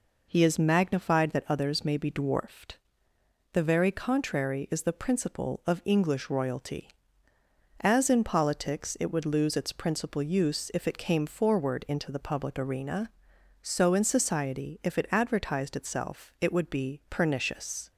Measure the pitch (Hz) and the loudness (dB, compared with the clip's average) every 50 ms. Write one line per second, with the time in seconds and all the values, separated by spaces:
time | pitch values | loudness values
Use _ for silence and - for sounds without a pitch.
0 | _ _ _ _ _ _ - 175 165 160 156 - 160 156 160 175 185 - - 180 | _ _ _ _ _ _ 4 6 6 6 6 4 4 4 4 4 4 2 0 -2
1 | - - 165 160 160 156 - 143 - - 151 139 139 143 151 - - 156 147 143 | 2 2 4 4 4 2 0 -2 0 0 -2 0 0 -2 -2 -2 -2 -2 -2 0
2 | 151 147 - - 143 135 131 - - - - - - - - _ _ _ _ _ | -2 -2 -2 -2 -2 0 0 -2 -2 -6 -20 -20 -20 -20 -20 _ _ _ _ _
3 | _ _ _ _ _ _ _ _ _ _ - 180 160 156 165 170 180 196 190 - | _ _ _ _ _ _ _ _ _ _ 0 0 2 4 4 4 4 2 0 -2
4 | - 247 254 277 269 - - 143 135 135 135 135 147 - 160 160 - 170 165 _ | -2 0 0 0 0 -2 -2 -2 0 0 -2 -4 -4 -4 -4 -2 -2 -2 -4 _
5 | - - 247 247 - - _ - 131 131 127 - _ - 175 - _ - 202 202 | 0 0 0 0 -2 -6 _ -4 -4 -4 -4 -4 _ -2 -2 -2 _ 2 2 2
6 | 190 156 139 135 - - 143 135 131 131 123 - _ - - - - - - _ | 4 2 0 -2 -2 -2 -2 0 0 -2 -4 -6 _ -10 -10 -10 -12 -16 -20 _
7 | _ _ _ _ _ _ _ _ _ _ _ _ _ _ _ - - 190 226 262 | _ _ _ _ _ _ _ _ _ _ _ _ _ _ _ -2 2 4 4 4
8 | 262 - 254 240 220 - - 165 151 147 151 - - 135 147 156 - - - - | 4 4 4 2 2 2 2 2 2 2 0 -2 -4 -6 -6 -6 -6 -10 -6 -4
9 | 165 170 160 165 151 156 147 151 151 151 - 143 135 - - - - 170 156 - | -4 -2 -2 -2 -2 0 2 2 2 2 0 -2 -4 -4 -10 -4 -4 -2 -2 -2
10 | - 151 - 147 143 147 180 196 180 147 151 - - - - 175 - - - - | -6 -6 -4 -4 -2 0 2 2 2 2 0 -2 -8 -4 -6 -4 -2 -4 -6 -4
11 | - - 170 156 151 - - - 220 220 220 190 139 135 127 127 - - 147 143 | -2 0 0 0 0 -4 -2 0 2 2 2 2 2 0 -2 -4 -4 -4 -4 -4
12 | - - 139 143 - - 156 160 - 139 - - 131 135 131 131 135 143 151 190 | -4 -6 -8 -8 -4 -4 -4 -4 -4 -4 -4 -4 -4 -4 -4 -6 -4 -4 -4 -4
13 | 226 - _ _ _ _ - _ _ _ _ _ _ - - - 185 175 180 196 | -6 -6 _ _ _ _ -20 _ _ _ _ _ _ -8 0 4 4 4 6 4
14 | 214 - - 262 - - 180 151 143 135 131 135 139 143 156 - - 175 - - | 2 2 2 2 2 2 0 0 -2 -2 -4 -6 -8 -8 -10 -6 -6 -2 -2 -2
15 | - - - 214 240 - 240 202 - - 147 139 139 - - 139 - - - 131 | -2 0 0 0 2 2 0 -2 -2 -2 -2 -2 -2 -4 -6 -8 -8 -4 -4 -4
16 | 123 - - - - - _ _ 175 175 - 180 160 - - 135 135 131 143 - | -4 -4 -8 -14 -18 -20 _ _ -2 0 2 0 -2 0 -4 -4 -4 -4 -8 -10
17 | _ _ - - 175 156 143 123 - - - - - - - - - - _ | _ _ -2 0 2 2 2 0 -2 -4 -6 -8 -10 -10 -10 -10 -10 -12 _